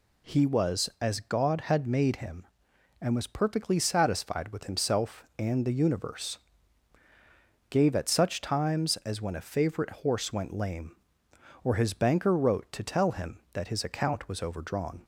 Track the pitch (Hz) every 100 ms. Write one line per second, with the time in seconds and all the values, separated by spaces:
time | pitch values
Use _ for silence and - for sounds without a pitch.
0 | _ _ - 147 143 127 90 90 - _
1 | 113 101 - 117 139 160 - 156 127 127
2 | 139 - 98 85 - _ _ _ _ _
3 | 123 120 - - 214 220 - 185 - 180
4 | 151 92 - - 101 104 - 92 - 104
5 | 113 - - - 110 127 123 127 160 113
6 | - - - - _ _ _ _ _ _
7 | _ _ _ _ _ _ _ 135 147 117
8 | - - 180 - - 143 151 160 160 -
9 | 113 104 107 85 - 143 156 156 151 -
10 | 143 117 - 104 95 101 101 85 80 -
11 | _ _ _ - - - 127 107 117 -
12 | 117 170 202 175 131 95 - - 107 -
13 | 190 - 85 - _ - - 104 85 -
14 | 143 143 - 95 85 82 82 101 82 -